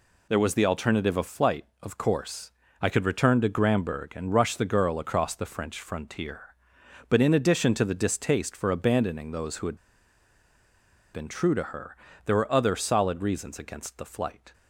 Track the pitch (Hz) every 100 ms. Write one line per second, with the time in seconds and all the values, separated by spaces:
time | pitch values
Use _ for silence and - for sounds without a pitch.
0 | _ _ _ 107 104 113 101 92 120 110
1 | 98 90 85 - 135 78 _ _ 98 -
2 | - 85 - - - _ _ _ - 117
3 | 95 92 131 123 110 107 107 104 85 69
4 | 73 - 92 110 117 - 101 104 90 80
5 | 78 92 80 - 90 - 78 - - 85
6 | 71 - 78 69 - _ _ _ - -
7 | - 160 139 160 135 165 131 107 104 92
8 | 104 - - 131 82 - 101 90 117 123
9 | 104 78 76 82 80 - 87 76 _ _
10 | _ _ _ _ _ _ _ _ _ _
11 | _ 80 78 - 175 117 78 71 - -
12 | - - - 104 110 135 117 87 - 110
13 | 92 85 101 92 73 - 80 76 - -
14 | - - 82 - - _